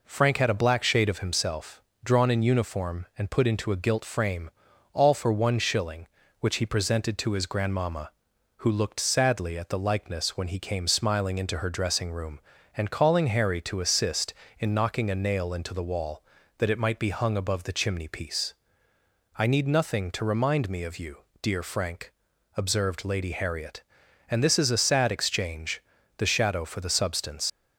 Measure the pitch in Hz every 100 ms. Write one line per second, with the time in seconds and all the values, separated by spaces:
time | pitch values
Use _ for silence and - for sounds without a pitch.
0 | _ - 139 135 127 104 120 123 - 120
1 | 104 92 92 87 95 78 - - _ _
2 | 110 123 123 117 113 123 107 101 90 87
3 | 87 - 101 - 123 110 - 95 113 110
4 | - - 104 87 82 _ _ _ _ -
5 | 143 143 120 107 113 120 - 110 82 80
6 | 85 _ _ _ 117 - 113 110 95 113
7 | 117 104 117 98 92 101 98 95 90 80
8 | 76 _ _ _ _ _ 117 104 104 -
9 | - - 131 117 87 85 85 95 101 104
10 | - 85 - - 90 95 - 98 87 -
11 | 110 104 95 95 92 85 92 85 90 -
12 | 87 85 80 73 _ - _ - 107 -
13 | 151 170 151 113 104 87 - 98 90 -
14 | 98 - - - - _ 110 104 113 -
15 | 107 95 101 98 87 87 82 90 87 87
16 | 76 76 _ _ _ _ 107 110 113 110
17 | 107 - 117 104 95 95 92 - 110 87
18 | 80 - 80 - - _ _ _ _ _
19 | _ _ _ - 113 139 139 151 156 110
20 | 92 - 107 107 131 151 104 92 85 87
21 | 80 - _ _ 110 92 85 - 87 87
22 | - _ _ _ _ - 95 107 98 87
23 | 98 98 92 85 92 82 78 - _ _
24 | _ _ _ 117 147 - 135 117 - 139
25 | 120 98 - - 90 80 80 - _ _
26 | _ - 101 - 107 92 82 - 87 -
27 | 92 - - 76 - _ _